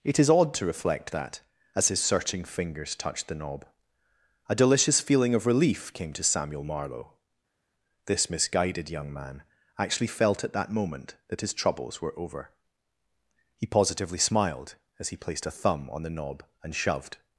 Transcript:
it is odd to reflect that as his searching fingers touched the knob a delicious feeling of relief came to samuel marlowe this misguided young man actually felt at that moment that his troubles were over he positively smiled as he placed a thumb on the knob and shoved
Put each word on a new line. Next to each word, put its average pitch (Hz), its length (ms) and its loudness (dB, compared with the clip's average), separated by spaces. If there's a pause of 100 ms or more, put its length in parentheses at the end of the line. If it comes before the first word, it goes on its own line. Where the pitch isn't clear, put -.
it 143 160 2
is 147 120 8
odd 160 240 6
to 101 100 -2
reflect 82 480 0
that 76 300 -6 (340)
as - 140 4
his 98 120 0
searching 90 440 0
fingers 80 500 -6
touched - 320 -6
the - 80 -6
knob 73 300 -8 (800)
a 104 80 2
delicious 131 460 6
feeling 123 340 4
of 110 100 0
relief 120 460 2
came 80 220 -8
to 78 100 -6
samuel 73 400 0
marlowe 71 520 -8 (920)
this - 240 0
misguided 87 600 0
young 73 220 -8
man 69 300 -12 (360)
actually 101 300 0
felt 104 360 2
at - 100 -6
that 98 180 -2
moment 82 440 -4 (140)
that - 120 -6
his 107 120 -6
troubles - 460 -2
were 80 180 -6
over 82 340 -10 (1040)
he - 80 -4
positively 90 540 2
smiled 85 560 0 (240)
as 85 80 -8
he 92 80 -6
placed - 320 -6
a 78 40 -4
thumb 73 400 0
on 78 120 -8
the 80 60 -6
knob 73 340 -8 (180)
and 80 140 -8
shoved - 420 -4 (220)